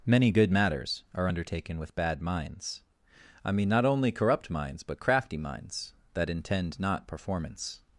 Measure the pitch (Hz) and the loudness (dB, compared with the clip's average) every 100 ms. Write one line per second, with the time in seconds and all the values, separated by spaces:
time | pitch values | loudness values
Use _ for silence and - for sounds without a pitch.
0 | - 123 123 101 107 95 101 71 - - | 6 6 6 6 6 6 4 0 -4 -10
1 | _ - 92 85 85 82 - 82 78 - | _ -2 0 0 -4 -6 -6 -8 -6 -2
2 | 82 76 82 87 71 - - - _ _ | -2 -2 -2 -4 -4 -10 -12 -12 _ _
3 | _ - - - - 101 98 113 127 139 | _ -20 -20 -8 -2 0 2 4 4 2
4 | 131 - 110 147 - 80 71 69 - 73 | 0 2 2 2 -2 -6 -4 -8 -10 -4
5 | - 131 - 78 73 62 - - - _ | 2 2 0 -8 -6 -8 -10 -12 -12 _
6 | _ 90 85 85 - 95 87 - 98 92 | _ -4 -2 -4 -2 -2 -2 -4 -4 -4
7 | - 80 - 92 78 - - - _ | -6 -10 -6 -4 -6 -10 -12 -14 _